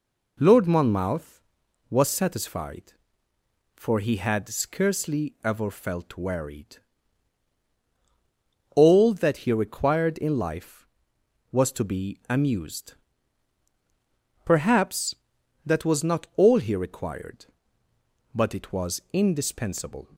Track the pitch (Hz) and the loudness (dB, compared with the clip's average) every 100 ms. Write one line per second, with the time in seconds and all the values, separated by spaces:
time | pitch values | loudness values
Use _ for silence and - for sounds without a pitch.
0 | _ _ _ _ 151 247 175 165 131 98 | _ _ _ _ 6 6 6 2 2 2
1 | 92 156 - _ _ _ _ _ _ 120 | 0 -4 -8 _ _ _ _ _ _ 0
2 | 147 - 190 107 - - 76 78 _ _ | 0 0 -2 -4 -8 -10 -10 -14 _ _
3 | _ _ _ _ _ _ _ _ - 110 | _ _ _ _ _ _ _ _ -2 -2
4 | 104 107 107 107 107 - - - 196 190 | 0 -2 -2 -2 -4 -10 -10 -2 -2 -2
5 | - 151 151 _ 110 110 104 - - 87 | -6 -6 -6 _ -6 -4 -6 -6 -8 -8
6 | - - 92 87 76 73 73 - _ _ | -10 -8 -6 -6 -8 -14 -20 -20 _ _
7 | _ _ _ _ _ _ _ _ _ _ | _ _ _ _ _ _ _ _ _ _
8 | _ _ _ _ _ _ _ - 156 190 | _ _ _ _ _ _ _ 6 8 8
9 | 226 196 156 - - 113 104 - 139 160 | 4 2 -2 0 -2 0 -2 0 0 2
10 | 165 156 151 139 87 80 - - _ _ | -2 -2 -2 -2 -4 -6 -12 -20 _ _
11 | _ _ _ _ _ 120 131 - 101 95 | _ _ _ _ _ 0 0 -2 -4 -4
12 | 95 - - 127 143 104 78 - - - | -6 -10 -4 -2 0 -2 -6 -14 -18 -20
13 | _ _ _ _ _ _ _ _ _ _ | _ _ _ _ _ _ _ _ _ _
14 | _ _ _ _ - 165 170 233 - - | _ _ _ _ 2 2 4 2 2 -4
15 | - - _ _ _ _ 147 160 160 147 | -8 -10 _ _ _ _ -2 0 2 0
16 | 160 165 - - 202 247 107 95 90 - | 0 -2 -4 4 6 6 0 -4 -6 -8
17 | 87 71 - - - _ _ _ _ _ | -10 -10 -14 -18 -20 _ _ _ _ _
18 | _ _ _ 113 110 98 - 95 90 - | _ _ _ -2 -2 -2 -8 -6 -6 -8
19 | _ 180 202 147 135 - 104 85 71 67 | _ 0 0 0 -6 -6 -8 -8 -12 -14
20 | - | -18